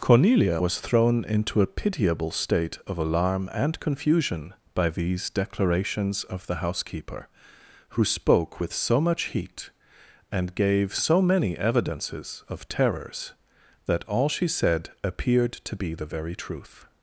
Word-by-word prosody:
Cornelia 125 - +6
was 90 +1 +1
thrown 120 0 +3
into 105 -1 +1
a - - +4
pitiable 95 - -1
state 80 +1 0
of 95 -3 -6
alarm 90 +4 0
and 155 +3 -1
confusion 145 - 0 0.2
by 85 -2 +2
these 90 +2 -2
declarations 100 +1 0
of 95 +2 -9
the 90 - -3
housekeeper, 85 +3 -5 0.6
who - - +2
spoke 80 - +2
with - - -4
so 120 +3 +3
much 170 +1 +1
heat, - - -6 0.6
and 90 0 -3
gave 100 -1 +2
so 170 +4 +4
many 180 - +3
evidences - - -2
of - - -9
terrors, - - -2 0.5
that 85 - 0
all 120 +7 +1
she 175 +4 0
said 85 - +1
appeared 120 +5 +1
to 105 - -8
be 90 -5 -4
the 75 -2 -7
very 80 +2 -5
truth. - - -11
100 Hz, 140 wpm, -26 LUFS, 85-125 Hz, 0.6 s, Cornelia